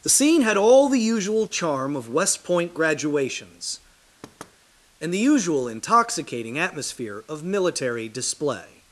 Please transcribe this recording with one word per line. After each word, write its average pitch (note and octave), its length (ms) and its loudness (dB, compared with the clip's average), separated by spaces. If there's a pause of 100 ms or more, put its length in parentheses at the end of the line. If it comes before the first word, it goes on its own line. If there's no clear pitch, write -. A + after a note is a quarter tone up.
The D#3 60 -2
scene D#4 320 4
had A3 160 2
all B3+ 320 6
the C4 100 2
usual A3 480 0
charm C#3+ 480 -4
of A#2 140 -8
West E3 340 0
Point F3 300 0
graduations, C#3+ 1080 -4 (1200)
and E3 120 -4
the F#3+ 60 0
usual F#3 480 2
intoxicating C3 920 0
atmosphere C3 720 -8
of D#3 160 -12
military D3+ 640 -2
display. A#2+ 720 -6 (120)